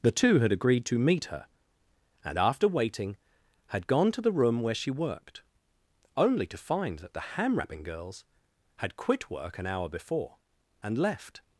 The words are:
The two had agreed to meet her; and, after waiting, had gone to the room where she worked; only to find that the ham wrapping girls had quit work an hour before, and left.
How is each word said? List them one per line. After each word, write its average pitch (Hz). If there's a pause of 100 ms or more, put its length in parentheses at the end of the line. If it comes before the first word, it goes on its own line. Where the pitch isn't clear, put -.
The 120
two 226
had 113
agreed 120
to 120
meet 151
her; - (760)
and, 78
after 117
waiting, 113 (500)
had 95
gone 165
to -
the 226
room 120
where 113
she -
worked; 135 (720)
only 208
to -
find 151
that 87
the 76
ham 233
wrapping 80
girls 87 (540)
had -
quit -
work 76
an 92
hour 92
before, - (480)
and 107
left. - (180)